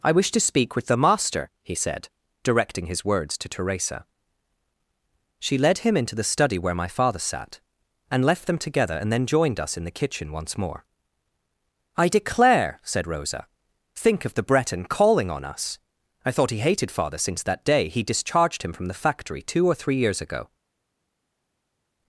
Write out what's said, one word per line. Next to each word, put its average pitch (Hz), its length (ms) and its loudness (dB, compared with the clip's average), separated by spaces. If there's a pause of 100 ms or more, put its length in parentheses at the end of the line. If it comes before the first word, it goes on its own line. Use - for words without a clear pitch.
"I 156 80 4
wish 180 200 4
to 233 80 2
speak - 360 2
with - 120 -2
the 120 100 4
Master," 151 540 2 (100)
he 90 140 -8
said - 340 -4 (340)
directing 110 440 0
his 87 180 -6
words 95 320 0
to - 100 -10
Teresa. 92 560 -4 (1300)
She - 220 -2
led 156 200 4
him 226 160 2
into 120 200 0
the 110 80 -2
study 127 340 2
where 87 160 -2
my 87 140 -2
father 120 320 0
sat, - 400 -8 (500)
and 127 160 0
left 170 220 0
them 170 100 -2
together 120 400 -2
and 107 160 -2
then 120 140 0
joined 151 320 2
us 76 180 -6
in 85 60 -8
the 87 140 -10
kitchen 82 340 -6
once 78 260 -8
more. 87 260 -4 (1120)
"I 170 100 4
declare!" 202 760 4
said 85 260 -4
Rosa. 78 400 -6 (480)
"Think 220 300 2
of - 120 -4
the 113 60 0
Breton 120 440 0
calling 202 440 2
on 69 140 -6
us! - 360 -10 (440)
I 131 80 0
thought 131 180 2
he 110 100 -4
hated 143 300 0
father 78 280 -4
since - 240 -4
that - 240 -2
day 131 240 2
he 117 140 -2
discharged - 580 0
him 85 100 -6
from 90 140 -8
the 90 160 -8
factory 82 400 -4
two 175 240 0
or 170 100 4
three 135 220 -2
years 107 240 2
ago." 69 280 -8 (1600)